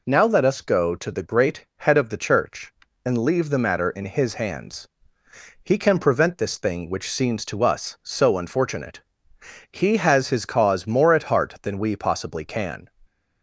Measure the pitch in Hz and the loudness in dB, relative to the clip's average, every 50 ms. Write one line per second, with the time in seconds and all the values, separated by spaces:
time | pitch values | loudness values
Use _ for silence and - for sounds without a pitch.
0 | _ 123 131 156 208 233 220 170 127 135 135 - - - 113 92 87 85 87 87 | _ 2 4 4 4 6 4 4 4 2 0 -2 -2 0 2 2 2 0 -2 -4
1 | - 110 82 101 87 - 110 117 131 151 - - _ _ _ _ - 151 147 147 | -8 -6 -6 -6 -6 0 2 2 2 2 0 -8 _ _ _ _ 2 4 4 4
2 | 127 110 110 - - - 139 101 73 - - - - - _ _ _ _ _ _ | 2 0 -6 -8 0 2 2 2 2 -2 -12 -18 -20 -20 _ _ _ _ _ _
3 | _ 127 127 117 117 143 180 175 165 147 139 131 117 104 90 85 87 90 - 98 | _ -2 -2 0 0 0 0 0 -2 -2 -2 0 0 0 0 0 -2 -4 -4 -6
4 | 98 95 - 147 135 113 - - 117 101 82 65 55 50 - - - _ _ _ | -10 -6 -2 -2 -2 -2 -2 -4 -6 -6 -6 -8 -12 -14 -16 -18 -18 _ _ _
5 | _ _ _ _ _ _ - - - - _ _ _ - 208 214 - 208 196 175 | _ _ _ _ _ _ -20 -20 -20 -20 _ _ _ 0 0 2 4 2 2 4
6 | - 147 123 123 160 180 175 - - - - - - 101 87 87 85 80 90 101 | 4 2 4 4 2 0 0 -4 -6 -6 -6 -4 -4 -4 -4 -4 -6 -6 -6 -6
7 | - - - - 131 123 117 107 - - - 101 117 107 - - - - - _ | -6 -8 -2 -2 0 0 0 -2 -6 -8 -2 0 2 2 2 0 -6 -14 -14 _
8 | _ - - - 143 127 98 90 87 85 - 131 131 - - 85 65 - - - | _ -12 -2 2 2 2 2 0 -4 -4 -2 -2 -2 -2 -4 -10 -10 -12 -16 -20
9 | _ _ _ _ _ _ - _ - - - - - _ _ - 180 202 220 202 | _ _ _ _ _ _ -20 _ -20 -20 -20 -20 -20 _ _ -2 0 2 2 2
10 | 165 170 143 135 131 - 135 113 - - - 123 110 101 95 90 - 107 113 127 | 2 2 2 2 2 0 -4 -4 -4 -2 0 2 2 2 2 0 -2 -2 0 2
11 | 151 165 165 151 - - 127 92 76 - - - - 104 98 98 107 110 101 - | 4 4 4 2 2 0 0 0 0 -2 -8 -8 -8 -6 -4 -2 -2 -2 -4 -2
12 | - 95 85 - - 80 80 82 78 - - 117 101 85 69 - 87 _ _ _ | -2 -4 -2 -2 -6 -8 -8 -8 -10 -6 -6 -6 -6 -6 -8 -10 -14 _ _ _
13 | - _ _ _ _ _ _ _ | -20 _ _ _ _ _ _ _